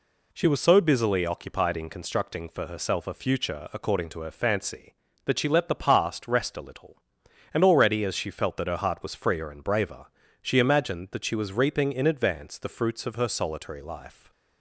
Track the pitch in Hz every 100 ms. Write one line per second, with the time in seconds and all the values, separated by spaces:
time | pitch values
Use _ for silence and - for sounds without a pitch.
0 | _ _ _ - 165 143 - 190 160 131
1 | 110 95 85 87 - 95 87 82 80 90
2 | 85 110 - 87 82 - 80 85 - 92
3 | 92 85 127 131 - 76 - 107 - 95
4 | 85 82 80 - 117 101 - - - _
5 | _ _ - - 147 160 170 - - 120
6 | 85 - - 120 - - 71 - - -
7 | _ _ _ _ _ 156 190 156 107 107
8 | 101 - 101 - 101 - 87 87 98 82
9 | - - 117 82 78 73 71 107 90 65
10 | - _ _ _ - 131 123 147 - 87
11 | 95 104 - 110 104 98 139 147 139 127
12 | 147 143 104 80 71 - - - 113 -
13 | 120 110 120 - 87 78 - 71 73 76
14 | - - _ _ _ _